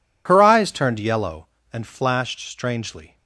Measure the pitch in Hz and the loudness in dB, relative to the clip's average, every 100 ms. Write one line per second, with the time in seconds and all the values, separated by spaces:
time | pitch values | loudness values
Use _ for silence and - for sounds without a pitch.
0 | _ _ - 185 208 226 - - 131 110 | _ _ 2 6 6 4 0 -2 -2 -2
1 | 107 113 95 80 _ _ _ 117 110 - | -2 -2 -4 -10 _ _ _ -12 -12 -4
2 | 131 127 120 - - - 123 117 110 82 | -2 -2 -4 -10 -14 -8 -6 -6 -8 -14
3 | 78 _ | -20 _